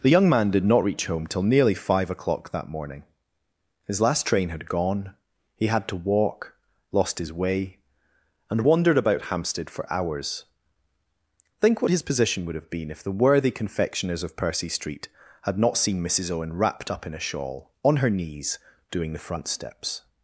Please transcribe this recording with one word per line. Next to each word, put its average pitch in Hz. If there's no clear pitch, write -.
"The 131
young 180
man 113
did 95
not 104
reach 95
home 80
till 92
nearly 120
five 95
o'clock -
that -
morning. 73
His 98
last 123
train 95
had 82
gone; 95
he 110
had 104
to 98
walk, 101
lost 98
his 80
way, 92
and 113
wandered 160
about 104
Hampstead 87
for -
hours. 78
Think 220
what -
his 175
position 113
would 82
have 76
been 80
if -
the 98
worthy 131
confectioners 92
of -
Percy 85
Street -
had 95
not 110
seen 92
Missus 87
Owen 82
'wrapped 101
up -
in 80
a 78
shawl, 67
on 147
her 127
knees, 80
doing 80
the 78
front 82
steps.' -